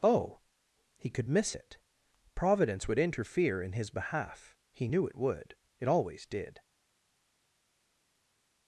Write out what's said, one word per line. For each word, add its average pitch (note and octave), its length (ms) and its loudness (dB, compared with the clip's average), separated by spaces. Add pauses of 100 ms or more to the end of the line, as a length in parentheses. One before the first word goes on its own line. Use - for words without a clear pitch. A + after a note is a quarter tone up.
Oh! - 360 4 (600)
he - 100 -6
could A#2+ 200 -2
miss F#3 280 2
it! - 240 -14 (560)
Providence E3+ 540 2
would G#2+ 100 2
interfere C#3+ 640 0
in F#2 100 -6
his G#2+ 180 -4
behalf, - 680 -8 (160)
he B2 160 -4
knew D3+ 220 0
it - 80 -10
would, A2+ 400 -4 (240)
it A#2+ 80 -2
always B2+ 380 0
did. - 340 -8 (2000)